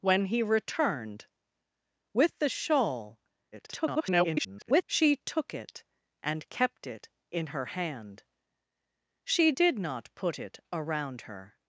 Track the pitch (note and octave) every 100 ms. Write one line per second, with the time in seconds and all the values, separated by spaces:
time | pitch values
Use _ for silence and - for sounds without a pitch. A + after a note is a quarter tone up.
0 | F#3+ F#3+ F#3+ A#3 G#3+ A3 - - C4+ C#3
1 | A2 G#2 - _ _ _ _ _ _ _
2 | _ G#3+ E4 _ D4 - - D4 F#3 B2
3 | G#2+ G#2+ _ _ _ G#2+ - - D#4+ C3
4 | - F3 E3+ D#3 F#3+ G3 - D4+ - -
5 | D4+ C#4+ - - - B2 - - _ _
6 | _ _ D3 D#3 - - B3+ _ C3+ A2+
7 | - _ _ E3+ D#3 C#3 B2+ F3+ E3+ C3
8 | G#2 G2+ _ _ _ _ _ _ _ _
9 | _ _ - - D#4+ C#4 F4 A#3+ E3+ B2+
10 | - - F3+ C#3+ G#2 - _ E3+ D3+ D3+
11 | C#3+ B2+ - G2 F#2+ _